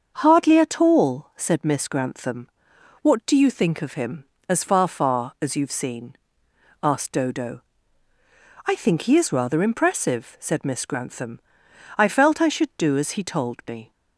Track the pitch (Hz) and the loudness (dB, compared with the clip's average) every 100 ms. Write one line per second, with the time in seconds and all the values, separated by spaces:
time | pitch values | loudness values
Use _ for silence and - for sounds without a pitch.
0 | _ - 302 330 320 320 311 - 330 330 | _ 0 4 6 6 4 4 2 4 6
1 | 147 127 - - - 170 156 143 - 139 | 2 -2 -12 -10 -2 0 0 -2 -2 -4
2 | 131 - 131 120 120 _ _ _ _ _ | -6 -6 -8 -8 -14 _ _ _ _ _
3 | 302 254 - 285 277 - 170 156 139 - | 0 0 2 4 2 2 -2 -2 -6 -6
4 | 120 151 - _ - 175 - 190 185 - | -8 -8 -16 _ -4 -4 2 2 2 0
5 | 143 123 123 _ 143 147 139 - 135 117 | 0 0 -4 _ -6 -4 -4 -6 -6 -8
6 | 120 - _ _ _ _ _ _ 151 135 | -14 -20 _ _ _ _ _ _ -2 0
7 | - 147 127 123 120 131 _ _ _ _ | -2 -4 -2 -4 -8 -10 _ _ _ _
8 | _ _ _ _ _ - - 392 - 165 | _ _ _ _ _ -8 -6 0 0 0
9 | - 311 330 131 123 156 208 226 339 - | 2 2 2 -2 0 0 -2 0 0 0
10 | - 120 - - - 151 143 123 - 127 | -4 -4 -8 -16 -6 -4 -4 -6 -6 -8
11 | 123 - 120 117 _ _ _ _ - - | -8 -10 -12 -12 _ _ _ _ -10 0
12 | 208 - 294 302 330 - - - 160 139 | 2 4 4 4 0 0 -4 0 0 0
13 | 151 - 180 165 120 117 - 113 110 _ | -2 -6 -4 -4 -4 -8 -12 -14 -14 _
14 | _ | _